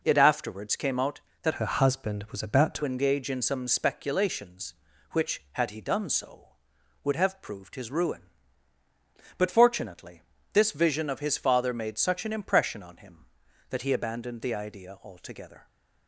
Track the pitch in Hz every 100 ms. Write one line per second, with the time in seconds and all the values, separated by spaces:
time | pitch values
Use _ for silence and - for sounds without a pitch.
0 | 156 147 143 147 117 92 107 - 143 127
1 | 139 - _ _ 160 - 107 - 135 -
2 | 110 104 107 - - 135 160 - 143 127
3 | 139 143 131 131 - 135 123 - 143 -
4 | 139 156 202 - 92 92 - _ _ _
5 | _ 160 156 - _ - 120 104 104 196
6 | 196 - - - - _ _ _ _ _
7 | 139 139 185 - - 101 98 - 113 147
8 | 175 101 - _ _ _ _ _ _ _
9 | _ _ - - 180 - 240 - 110 87
10 | 87 87 _ _ _ 196 214 143 165 139
11 | 151 131 147 - 139 127 123 120 110 107
12 | - 180 214 214 - 180 - 107 90 -
13 | 101 85 - _ _ _ _ 127 135 123
14 | 113 117 120 120 127 107 104 98 92 98
15 | 107 90 - 110 90 - - _ _ _